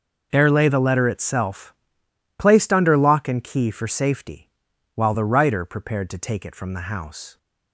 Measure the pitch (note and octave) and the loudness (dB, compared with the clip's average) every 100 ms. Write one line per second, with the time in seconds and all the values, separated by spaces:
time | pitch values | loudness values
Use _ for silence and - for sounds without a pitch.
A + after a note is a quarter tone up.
0 | _ _ _ C#3 D3 D3 D3+ C3+ C3 C3 | _ _ _ 2 4 4 2 2 2 2
1 | B2 G2+ - C3 G2 G2 - _ _ _ | 0 -2 -4 -4 -4 -8 -20 _ _ _
2 | _ _ _ - G3+ G#3+ - F#3+ E3+ D3 | _ _ _ -2 4 4 4 2 4 4
3 | C#3+ D3 - B2 - C#3 A#2 - A2 - | 4 2 0 -6 -4 -2 -2 -4 -8 -4
4 | C#3 C3+ - D2+ _ _ _ _ _ - | -4 -4 -10 -20 _ _ _ _ _ -2
5 | A2 A2 G#2+ B2+ D3+ G2+ E2+ G#2 - G#2+ | -2 0 0 2 2 0 -6 -12 -8 -8
6 | F#2 F#2 - G#2 F2+ - F#2 F#2 F2 G2+ | -6 -8 -8 -8 -8 -12 -10 -8 -8 -10
7 | D#2 - - _ _ _ _ | -10 -16 -20 _ _ _ _